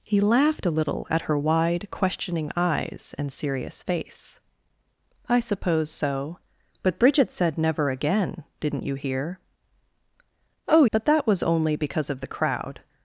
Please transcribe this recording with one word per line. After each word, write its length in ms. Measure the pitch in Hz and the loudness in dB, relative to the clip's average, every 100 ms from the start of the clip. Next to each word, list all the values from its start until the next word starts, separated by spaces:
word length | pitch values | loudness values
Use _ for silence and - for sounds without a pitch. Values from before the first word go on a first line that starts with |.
He 180 | - 202 | 0 2
laughed 440 | 202 240 302 311 | 4 4 4 2
a 60 | 180 | 0
little 360 | 156 151 - - | 0 0 -2 -2
at 140 | 165 | -2
her 140 | - 147 | 0 0
wide, 500 | 147 160 165 175 202 | 2 2 2 -2 -4
questioning 600 | - 185 - - 170 151 | -2 -2 -2 -4 -4 -2
eyes 600 | - 175 143 - - - - | 0 0 0 -4 -10 -12 -6
and 120 | 143 | -6
serious 520 | - 143 135 - - | -4 -2 -2 -6 -8
face. 560 | - 175 - - - - _ _ _ _ _ _ _ _ - | -4 -4 -4 -14 -18 -20 _ _ _ _ _ _ _ _ 0
"I 100 | 240 | 0
suppose 520 | - 196 185 160 156 | 2 -2 2 2 0
so. 480 | - 143 135 143 175 _ _ _ _ | 0 0 -2 -6 -10 _ _ _ _
But 160 | 185 - | -2 4
Bridget 340 | 262 294 214 | 4 6 0
said 260 | - 175 156 | 2 0 2
'Never 340 | 160 160 143 | 0 2 -2
again' 520 | 131 147 208 165 - - _ | 0 0 0 -2 -6 -14 _
didn't 240 | 147 143 | -4 -2
you 120 | - | -4
hear?" 440 | 135 135 131 151 185 _ _ _ _ _ _ _ _ _ _ _ _ - | -4 -4 -4 -4 -8 _ _ _ _ _ _ _ _ _ _ _ _ 2
"Oh. 180 | 320 254 | 4 6
But 140 | 220 - | 2 2
that 200 | 311 - | 2 2
was 160 | 190 | 0
only 360 | - 165 156 151 | 0 0 0 -2
because 320 | 147 156 147 | -2 -2 -4
of 100 | 139 | -6
the 80 | 139 | -8
crowd... 540 | - 151 127 - 139 _ _ | -4 -2 -2 -8 -12 _ _